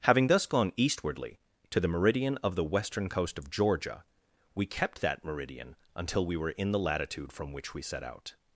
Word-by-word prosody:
Having 130 +1 +8
thus 190 +5 +6
gone 110 -7 +3
eastwardly 135 +4 0 0.3
to - - +3
the 90 - +2
meridian 110 +11 +3
of 100 -7 -1
the - - +2
western 100 +4 -1
coast 90 -1 -2
of 70 - -11
Georgia, 105 0 +1 0.5
we 100 0 0
kept - - -2
that - - 0
meridian 70 -5 -8 0.2
until 90 +2 -1
we 85 -1 -2
were 80 0 -2
in 100 +4 -2
the 100 - +2
latitude 95 - -2
from 70 -1 -9
which 70 - -9
we - - -9
set - - -6
out. 60 0 -11
95 Hz, 195 wpm, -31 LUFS, 80-110 Hz, 0.5 s, Having